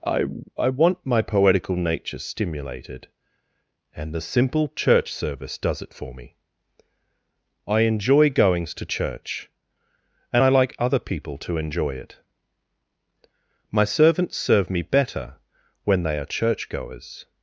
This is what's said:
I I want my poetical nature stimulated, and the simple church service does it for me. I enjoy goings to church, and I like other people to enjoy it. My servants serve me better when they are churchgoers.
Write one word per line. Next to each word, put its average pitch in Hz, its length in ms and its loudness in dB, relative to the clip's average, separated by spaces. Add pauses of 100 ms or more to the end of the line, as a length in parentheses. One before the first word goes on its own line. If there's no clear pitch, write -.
I - 220 0 (320)
I - 120 0
want 165 340 2
my 120 180 2
poetical 98 540 2
nature 82 440 -2
stimulated, 69 880 -8 (880)
and 78 180 -6
the 80 80 -4
simple 143 480 0
church - 440 2
service 69 440 -8
does 80 240 -2
it - 120 -14
for 65 200 -12
me. 62 220 -16 (1300)
I 110 140 2
enjoy 113 480 4
goings 92 460 2
to - 100 -8
church, - 640 -6 (840)
and 123 100 4
I 131 80 6
like 131 300 4
other 123 200 0
people 76 400 -6
to 85 180 -4
enjoy 78 340 -2
it. 65 280 -12 (1500)
My 107 140 2
servants - 520 2
serve 104 340 2
me 87 120 0
better 80 520 -2 (500)
when 92 180 2
they 78 160 -2
are 71 60 -4
churchgoers. 67 1000 -6 (160)